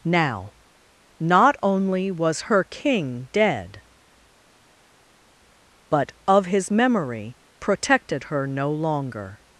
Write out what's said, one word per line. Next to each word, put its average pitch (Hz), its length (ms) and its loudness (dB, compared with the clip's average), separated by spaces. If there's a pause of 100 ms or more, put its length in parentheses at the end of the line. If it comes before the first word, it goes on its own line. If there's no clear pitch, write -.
Now, 139 500 -2 (640)
not 190 420 6
only 190 480 0
was 165 400 -2
her 196 140 4
king 135 680 -4
dead, 110 520 -2 (2000)
but 143 240 0 (160)
of 196 180 6
his 185 240 -2
memory 160 680 0 (220)
protected 196 680 0
her 139 220 -4
no 139 240 -2
longer. 139 720 -4 (180)